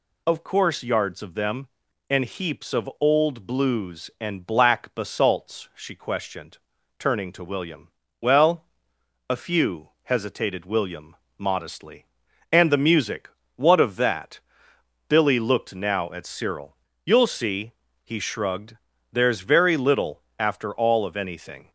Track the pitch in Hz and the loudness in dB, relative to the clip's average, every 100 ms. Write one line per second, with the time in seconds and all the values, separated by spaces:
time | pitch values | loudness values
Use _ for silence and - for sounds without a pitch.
0 | _ _ - 160 - 196 180 147 120 113 | _ _ -2 -2 -2 2 2 0 0 0
1 | 98 87 98 87 104 120 139 _ _ _ | 0 -4 -10 -4 -4 -4 -10 _ _ _
2 | _ 139 127 - 180 131 - 123 104 - | _ -2 -2 -6 -6 -6 -4 -4 -4 -2
3 | 151 151 156 120 95 131 135 117 95 80 | 2 2 0 -4 -6 -2 0 0 -4 -12
4 | - _ 107 98 90 110 120 117 - - | -18 _ -8 -8 -2 4 4 2 -4 -8
5 | 104 - 135 95 - - - - - 98 | -8 2 2 2 -6 -20 -20 -18 -16 -12
6 | - 95 - 85 78 _ _ _ _ _ | -6 -6 -6 -16 -18 _ _ _ _ _
7 | 143 113 92 90 87 98 87 76 82 _ | -2 -2 -6 -10 -8 -6 -8 -12 -20 _
8 | _ _ 120 139 160 170 _ _ _ _ | _ _ 4 6 6 2 _ _ _ _
9 | _ _ _ 127 - 175 123 82 76 _ | _ _ _ -4 0 2 2 -2 -12 _
10 | - 123 98 - 110 90 87 110 98 80 | -2 -2 -2 -4 -4 -4 -2 -2 -2 -8
11 | 76 85 _ _ 98 95 82 - 78 76 | -14 -20 _ _ -2 -2 -4 -14 -16 -20
12 | _ _ _ _ _ 170 165 139 147 170 | _ _ _ _ _ 4 4 4 4 4
13 | 104 82 - _ _ - 143 175 123 95 | 2 -8 -10 _ _ 0 4 6 4 2
14 | 123 80 - - _ _ _ _ _ _ | 0 -2 -10 -20 _ _ _ _ _ _
15 | _ 151 147 127 113 117 - 92 104 95 | _ 4 4 2 2 0 0 -6 -2 0
16 | 85 87 - - 107 80 71 _ _ _ | -2 -8 -12 -6 -6 -6 -12 _ _ _
17 | - 233 240 - 113 98 110 _ _ _ | 2 4 4 -2 -4 -4 -10 _ _ _
18 | _ 113 - - 98 92 107 113 _ _ | _ -8 -6 -4 -4 -4 -10 -20 _ _
19 | _ 120 123 107 92 156 180 156 131 123 | _ 0 0 0 2 2 4 0 2 0
20 | 85 73 _ - 107 - 104 - 117 117 | -2 -8 _ -4 -4 -2 -8 -2 2 2
21 | 98 101 95 82 - 69 - | 0 -6 -8 -10 -14 -18 -20